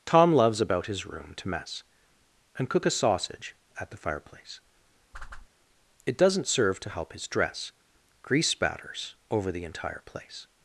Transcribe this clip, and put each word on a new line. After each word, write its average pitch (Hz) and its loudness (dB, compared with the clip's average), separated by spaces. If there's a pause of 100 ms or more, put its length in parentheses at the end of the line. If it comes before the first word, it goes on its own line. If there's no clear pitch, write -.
Tom 170 8
loves 113 6
about 90 0
his 98 -6
room 78 -12
to - -8
mess, 82 -8 (720)
And 127 -4
cook - 0
a 175 2
sausage - 0 (240)
at - -12
the - -16
fireplace. - -10 (1500)
It 131 -2
doesn't 185 4
serve 98 2
to - -10
help 82 -8
his - -12
dress - -2 (500)
Grease 131 2
spatters - -4 (160)
over 98 0
the 87 -8
entire - -10
place. - -16 (180)